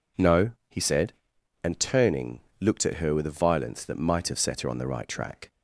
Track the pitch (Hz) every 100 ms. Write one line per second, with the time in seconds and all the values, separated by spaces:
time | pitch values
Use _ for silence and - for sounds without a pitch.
0 | _ - 90 85 110 - _ - - 73
1 | 107 _ _ _ _ _ 85 82 - 131
2 | 117 71 60 60 _ _ 98 - - 76
3 | 80 76 76 73 85 80 60 - - -
4 | 82 85 - - - 64 65 62 65 62
5 | - - 58 - - _